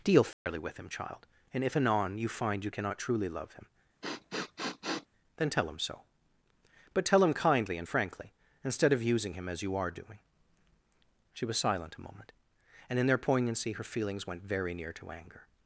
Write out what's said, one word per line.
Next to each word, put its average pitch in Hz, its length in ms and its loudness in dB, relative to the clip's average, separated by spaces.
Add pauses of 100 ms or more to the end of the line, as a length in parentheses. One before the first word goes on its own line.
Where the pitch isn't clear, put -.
Deal 170 200 8
fairly - 360 -4
with - 180 -8
him, 92 120 -12
child, - 380 -10 (260)
and 127 100 -2
if 123 120 -2
anon 107 420 2
you 113 100 -2
find 101 380 -2
you 101 60 -2
cannot 101 260 -4
truly 104 320 0
love 80 240 -8
him, - 140 -18 (1700)
then 156 120 0
tell 101 180 0
him 78 100 -10
so. - 240 -6 (920)
But - 140 2
tell 190 180 8
him 160 100 6
kindly 113 440 2
and 85 100 -8
frankly, - 460 -2 (320)
instead 143 280 4
of 123 100 2
using 113 320 2
him 90 140 -8
as 87 140 -6
you 95 140 -2
are 90 160 -2
doing." 87 260 -14 (1120)
She - 140 -4
was 113 120 -2
silent 90 400 0
a 90 40 -14
moment, 92 300 -16 (580)
and 123 80 0
in 127 80 2
their 131 140 4
poignancy 120 540 0
her 113 100 -8
feelings 101 420 -2
went 87 160 -8
very 95 320 -2
near 82 200 -8
to 87 180 -12
anger. 82 360 -16 (180)